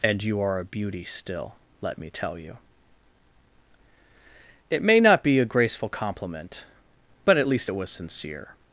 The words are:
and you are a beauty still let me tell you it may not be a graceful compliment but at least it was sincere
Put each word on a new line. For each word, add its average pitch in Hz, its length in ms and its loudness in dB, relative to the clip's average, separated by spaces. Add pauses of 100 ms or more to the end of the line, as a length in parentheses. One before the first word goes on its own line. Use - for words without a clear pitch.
and 104 200 0
you 107 180 -2
are 95 180 0
a 90 60 -6
beauty 95 400 -8
still - 500 -8 (260)
let - 180 -6
me 80 120 -12
tell 85 260 -8
you 82 160 -14 (2250)
it 156 140 -2
may 220 160 6
not 214 240 6
be 139 140 6
a 127 80 6
graceful 113 440 0
compliment 90 760 -8 (600)
but 190 120 6
at 135 100 2
least 131 220 0
it 95 80 -2
was 95 160 -6
sincere 76 580 -8 (240)